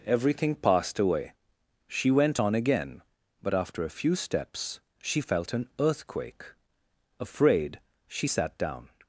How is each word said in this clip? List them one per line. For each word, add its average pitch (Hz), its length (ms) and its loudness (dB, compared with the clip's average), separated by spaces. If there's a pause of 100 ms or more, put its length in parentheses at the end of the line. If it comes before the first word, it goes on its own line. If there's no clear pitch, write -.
Everything 143 500 2
passed 92 420 2
away. 82 360 0 (540)
She - 220 0
went 143 320 4
on 104 160 2
again, 107 460 -2 (420)
but 98 100 0
after 92 300 -2
a 80 60 -4
few 165 260 -2
steps - 640 -6 (220)
she - 200 -4
felt 87 340 -2
an 120 160 -4 (100)
earthquake. - 640 -4 (760)
Afraid, 98 600 2 (280)
she - 200 -6
sat - 320 -4
down. 65 320 -6 (200)